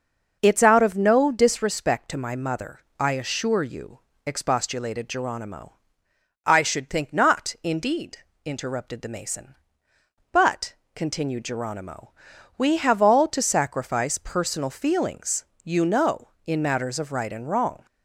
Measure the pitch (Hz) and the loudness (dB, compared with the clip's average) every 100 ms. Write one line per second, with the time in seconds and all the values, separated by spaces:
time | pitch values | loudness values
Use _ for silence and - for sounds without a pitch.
0 | _ _ _ _ 202 208 226 226 226 190 | _ _ _ _ 2 6 6 8 4 2
1 | 202 240 285 220 233 - 214 - - 120 | 4 4 4 4 2 4 -4 -2 -2 -2
2 | - 139 123 123 131 127 101 - _ - | -4 -8 -6 -6 -4 -6 -8 -16 _ -4
3 | 139 131 123 - 226 220 135 80 64 - | -2 -2 -6 -4 0 0 -2 -8 -14 -18
4 | _ _ - 139 - 127 - 127 120 113 | _ _ -10 -6 -2 -2 -2 -6 -6 -8
5 | 113 131 127 117 107 82 53 _ _ _ | -8 -6 -6 -8 -10 -12 -16 _ _ _
6 | _ _ _ _ - 160 151 147 135 165 | _ _ _ _ 4 4 4 -4 -4 -4
7 | 147 156 277 - - - 170 160 247 320 | -2 2 2 2 -4 -6 -4 -2 -2 -4
8 | - - _ _ - 135 131 127 - 113 | -6 -16 _ _ -10 -8 -6 -6 -8 -12
9 | 113 110 - - - _ _ _ _ _ | -10 -10 -10 -10 -12 _ _ _ _ _
10 | _ _ _ 349 370 - - _ _ - | _ _ _ 2 2 0 -14 _ _ -8
11 | 160 160 143 120 117 117 117 101 92 76 | -6 -4 -4 -4 -6 -6 -6 -8 -12 -16
12 | - _ - - - - 269 320 277 214 | -18 _ -20 -20 -20 -2 0 2 2 6
13 | 208 247 311 - - 156 139 131 - 120 | 6 6 4 0 0 0 0 -4 -2 -2
14 | 131 - - 180 170 160 135 - 285 359 | -2 -4 -4 -4 -2 -4 -6 -4 -2 0
15 | 190 - - - _ _ 165 170 170 220 | -2 -6 -8 -8 _ _ -2 0 2 4
16 | 311 - - _ - 156 147 131 127 131 | 2 0 -10 _ -4 -2 0 0 -2 -6
17 | 143 135 110 110 127 214 226 - _ _ | -6 -6 -6 -8 -4 -2 -2 -6 _ _